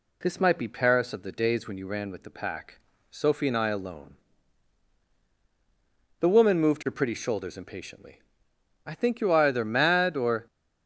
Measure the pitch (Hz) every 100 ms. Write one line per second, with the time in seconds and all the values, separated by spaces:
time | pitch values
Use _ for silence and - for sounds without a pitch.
0 | _ _ 180 - 185 175 113 - 123 123
1 | 117 101 98 90 113 117 - 95 95 104
2 | 104 90 - - 101 80 - - _ _
3 | _ - 147 147 143 117 110 104 92 80
4 | 69 71 _ _ _ _ _ _ _ _
5 | _ _ _ _ _ _ _ _ _ _
6 | _ _ 175 214 220 175 156 147 135 -
7 | 127 104 - 104 90 92 - 95 - -
8 | - - _ _ _ _ _ _ - 156
9 | 240 240 208 160 147 123 110 120 156 180
10 | 180 151 120 110 - _ _ _